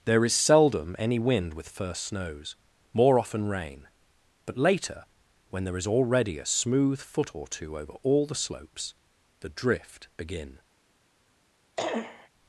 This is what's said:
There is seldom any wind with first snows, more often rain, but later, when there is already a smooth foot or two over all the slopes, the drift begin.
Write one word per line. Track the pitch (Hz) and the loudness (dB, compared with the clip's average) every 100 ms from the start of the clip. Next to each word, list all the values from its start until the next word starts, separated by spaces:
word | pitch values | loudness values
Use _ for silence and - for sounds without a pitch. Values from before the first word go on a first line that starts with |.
There | - 113 | 4 4
is | 117 | 4
seldom | - - 156 151 92 80 95 | 2 6 8 8 4 -4 -4
any | 110 120 | 0 0
wind | 120 120 87 | 2 0 0
with | 80 - | -8 -12
first | - 92 87 | -6 -6 -6
snows, | - 101 87 73 76 - _ _ _ | -6 -6 -6 -8 -14 -16 _ _ _
more | 110 131 127 | 4 6 6
often | 113 110 104 | 2 -4 -2
rain, | 98 78 69 - _ _ _ _ _ | -4 -6 -12 -20 _ _ _ _ _
but | - 113 | -10 0
later, | 160 196 - 85 - _ _ _ _ | 2 2 -4 -12 -18 _ _ _ _
when | 95 95 | -6 -4
there | 90 | -2
is | 95 | 0
already | 117 123 127 104 73 | 2 4 2 0 -4
a | - | -4
smooth | - 120 131 139 135 | -2 0 2 2 -2
foot | - - 143 78 | -4 -4 -4 -6
or | 71 | -12
two | - 80 78 | -10 -10 -10
over | 76 - | -10 -4
all | 131 143 147 | 2 2 2
the | 139 | -4
slopes, | - - 73 - - _ _ _ _ _ | -6 -8 -12 -14 -14 _ _ _ _ _
the | - | -14
drift | - 123 110 - - - - | -2 0 0 -2 -20 -20 -12
begin. | 80 87 71 65 _ _ _ _ _ _ _ _ _ _ _ - - 226 - - - _ | -8 -8 -10 -16 _ _ _ _ _ _ _ _ _ _ _ -6 -4 -4 -6 -16 -20 _